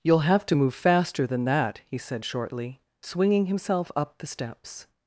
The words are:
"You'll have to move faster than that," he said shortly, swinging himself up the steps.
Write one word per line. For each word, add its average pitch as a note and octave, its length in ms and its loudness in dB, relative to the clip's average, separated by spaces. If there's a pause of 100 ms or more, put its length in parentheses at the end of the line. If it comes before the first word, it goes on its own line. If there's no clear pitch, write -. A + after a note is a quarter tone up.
"You'll D#3+ 160 6
have F3+ 280 2
to E3+ 80 2
move C3+ 200 4
faster F3 520 2
than B2 200 -2
that," C3 400 0
he B2+ 120 -8
said A#2 260 -8
shortly, B2 560 -6 (220)
swinging G3+ 440 2
himself F#3 500 -2
up D3 220 -4
the - 80 -14
steps. - 640 -12 (180)